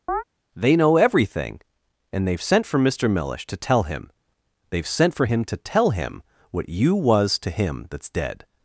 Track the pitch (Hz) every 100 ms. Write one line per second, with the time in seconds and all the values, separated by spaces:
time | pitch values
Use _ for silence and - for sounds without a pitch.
0 | - 403 453 _ _ - 233 170 156 160
1 | 240 190 101 82 58 52 _ _ _ _
2 | _ 98 92 90 - 196 220 143 131 -
3 | 117 95 69 62 - 98 - 123 78 71
4 | 50 _ _ _ _ _ _ 87 - -
5 | 175 - 120 117 113 98 - 208 233 95
6 | 62 50 _ _ _ 90 - 85 143 202
7 | 139 107 101 - - 87 92 64 - 73
8 | - 87 67 50 - _